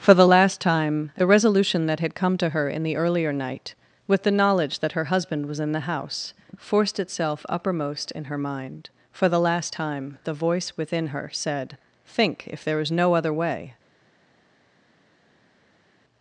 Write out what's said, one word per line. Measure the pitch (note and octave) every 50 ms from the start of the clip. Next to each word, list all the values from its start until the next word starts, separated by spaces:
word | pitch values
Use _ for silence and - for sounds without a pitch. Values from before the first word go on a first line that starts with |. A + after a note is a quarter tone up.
For | - - F#3+
the | F3 F#3
last | F3+ F3+ F#3 F#3+ G3 - -
time, | - F#3 E3 D#3+ D#3 D3+ D3+ D3+ D3+ D3+ _
the | - F#3
resolution | F3+ G3+ G#3+ G#3+ A3+ G3+ G3 G3+ - - F3 D#3+
that | D#3 D#3 D3+
had | E3 D#3+ -
come | - F#3+ F#3 F#3
to | F3+ F3+ D#3+
her | C#3+ D#3 D3 C#3
in | C3+ D#3 D#3+
the | D#3+ D3+
earlier | D3+ E3 F3 F3 F3 D#3+ D3+ C#3+
night, | C#3 C3+ B2+ B2+ - _ - - _ _ _ _ _ _
with | - G3 F#3+ -
the | G#3
knowledge | G3+ G3+ G3+ G3+ G3 F#3 D#3+ C3 - -
that | - D#3 -
her | - D#3+
husband | C3+ F3+ F#3+ F3 - D#3+ D3 D3
was | C#3+ D3+ D3
in | D3+ D3+ D3+
the | D#3
house, | C3 E3 E3 C#3+ C#3 D3 - - - - - _ _ - -
forced | - - - G#3+ G#3 G#3+ G3+ - -
itself | F#3 - - - E3 D#3 D3+ D3+ - -
uppermost | - F3 - G3 F3+ D#3+ D3 C#3+ D3 - - -
in | - D#3 D3+
her | C3 D3
mind. | C#3+ C#3+ C#3+ C#3 C3+ C3 C3 D3+ D#3 D#3 - _ _ _ _
For | _ - F#3+
the | F3+ E3+ E3+
last | E3+ E3+ E3+ F3 - -
time, | - - D#3+ D3+ D3 C#3 C3+ C#3+ C#3 - _
the | D#3 D#3
voice | D3 E3 E3 F3 F3+ F3 - -
within | - D#3 - F3 E3 E3
her | D3 C#3 D3 - D3 -
said, | - - D#3+ D3 C#3+ C3 - - - _ _ _ _ _
"Think | - - - A3+ F3 - - -
if | - - - -
there | D#3 D#3 D#3
is | D#3 D3
no | E3 F3 F3 F3+ F3
other | E3 D3+ D#3+ D3+
way!" | D#3 E3+ E3 C3 E2+ - B2+ A#2+ _ _ _ _ _ _ _ _ _ _ _ _ _ _ _ _ _ _ _ _ _ _ _ _ _ _ _ _ _ _ _ _ _ _ _ _ _ _ _ _ _ _ _ _ _ _ _ _ _